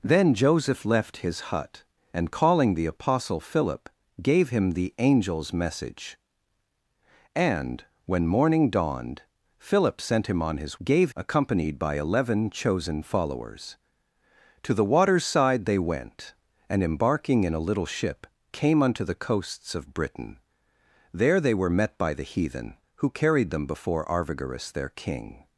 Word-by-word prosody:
Then 170 -2 +6
Joseph 135 0 +3
left 110 0 0
his - - -6
hut - - -6 0.3
and 85 -1 -3
calling 155 - +4
the 80 -1 -2
Apostle 130 +9 -2
Philip, - - -2 0.3
gave 155 +4 +4
him 100 -6 +1
the 90 +2 -3
Angel's 105 - +2
message. 85 -1 -6 1.2
And, 60 -1 0 0.2
when 90 -2 +1
morning 150 - +4
dawned, 65 -6 -3 0.4
Philip - - +1
sent 110 -3 0
him 90 -5 -1
on 80 -1 -2
his 75 -2 -10
gave, 160 +3 +4
accompanied 90 - -1
by 75 -2 -2
eleven 110 - 0
chosen 85 -4 -2
followers. 65 -5 -5 0.9
To - - 0
the 110 - +3
water's 180 - +5
side 130 - +3
they 100 -3 +2
went, 85 -2 -6 0.3
and 100 -2 +1
embarking 120 - +2
in 85 -3 0
a 80 - -3
little 80 - -2
ship, - - -5 0.3
came 150 0 +3
unto 130 -4 +1
the - - -4
coasts - - -4
of - - -9
Britain. - - -7 0.7
There 190 +2 +4
they 120 -8 +2
were 95 -3 0
met 105 +5 0
by - - -1
the - - -8
heathen, - - -5 0.2
who 145 - 0
carried 155 -3 +2
them 75 -4 -3
before 80 +2 -4
Arvigarus 70 -8 -4
their 70 -1 -6
King. - - -9
100 Hz, 145 wpm, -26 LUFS, 80-135 Hz, 1.2 s, Then